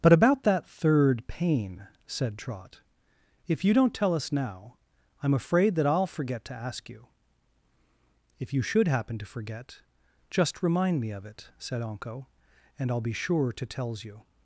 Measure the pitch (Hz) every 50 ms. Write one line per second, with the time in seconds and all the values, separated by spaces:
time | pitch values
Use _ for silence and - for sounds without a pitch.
0 | - 165 165 160 214 254 285 269 - 214 190 175 - - - - - 156 156 151
1 | 143 135 131 117 - - - - 175 175 156 120 104 92 90 95 101 - _ _
2 | _ - - - 139 113 107 110 - - 110 95 92 - - - _ _ _ _
3 | _ _ _ _ _ _ _ _ _ - 160 - - 196 214 262 262 240 - -
4 | 208 190 170 151 - - 143 143 135 110 95 92 101 120 _ _ _ _ _ _
5 | _ _ _ _ - 139 139 123 - - 175 175 190 220 185 160 147 143 151 180
6 | 190 170 - - 139 120 127 113 _ - 135 113 117 127 - - _ - 113 107
7 | 117 _ _ _ _ _ _ _ _ _ _ _ _ _ _ _ _ _ _ _
8 | _ _ _ _ _ _ _ _ 127 - - 135 117 - - 214 220 175 135 120
9 | 110 - 117 107 104 - - 120 107 107 110 113 131 - - - _ _ _ _
10 | _ _ _ _ _ _ - 190 170 - - - - 170 170 180 185 185 175 139
11 | 113 110 104 98 98 107 107 - - - _ _ - - 127 117 117 110 107 107
12 | - 113 113 131 131 _ _ _ _ _ _ _ _ _ _ - 135 123 120 120
13 | 113 117 110 - - - 175 160 139 123 113 - 127 - - - 127 117 113 104
14 | 107 107 101 107 - _ _ _ _